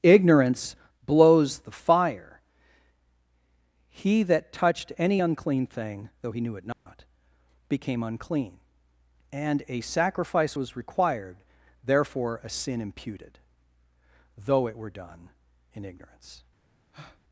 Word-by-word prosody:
Ignorance 165 - +7 0.3
blows 155 -1 +7
the - - -19
fire. 170 - +1 1.5
He 205 - +1
that 170 -5 0
touched 170 -1 0
any 185 +3 +2
unclean 150 -6 -1
thing, 110 -3 -11
though 120 - -7
he 120 - -7
knew 115 -2 -5
it 95 - -16
not, - - -15 0.6
became 130 -4 -4
unclean, 115 - -6 0.7
and 145 +1 -3
a 125 -3 -6
sacrifice 165 +2 -1
was 130 -3 -7
required 120 - -3 0.5
(therefore 135 -4 -1
a 115 - -13
sin 125 -4 -5
imputed), 100 -5 -14 1.0
though 130 +3 +1
it 110 - -11
were 110 -2 -12
done 85 -2 -19 0.4
in 100 - -14
ignorance. 60 -9 -20
130 Hz, 110 wpm, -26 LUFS, 110-160 Hz, 1.5 s, Ignorance